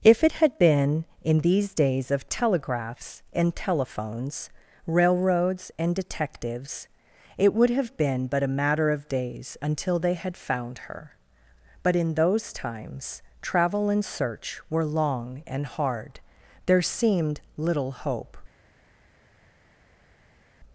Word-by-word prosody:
If 225 +6 +9
it 320 - +7
had 310 -5 +3
been 155 -2 +5 0.2
in 155 0 +3
these 195 +4 +2
days 135 -3 +2
of 140 -1 0
telegraphs 125 - -2
and 170 0 +2
telephones, 130 - -3 0.4
railroads 180 +1 +3
and 170 +1 +1
detectives, 145 -8 -5 0.5
it 200 +1 +5
would 235 +3 +5
have 250 0 -1
been 130 -3 +1
but 140 +1 0
a 135 0 0
matter 150 +2 +3
of 150 0 -1
days 125 -1 -5
until 150 +5 0
they 175 +1 +1
had 180 +1 -7
found 125 0 -4
her, - - -12 0.7
but 180 -1 +3
in 165 -2 +1
those 180 +7 +2
times 110 - -8 0.2
travel 205 +4 +2
and 205 0 +2
search 120 - -5
were 160 0 +1
long 140 -3 -2
and 135 +2 -4
hard. 130 -5 -4 0.4
There 185 0 +5
seemed 170 -9 +1 0.2
little 150 -5 -1
hope. - - -6
155 Hz, 125 wpm, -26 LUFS, 135-180 Hz, 0.7 s, If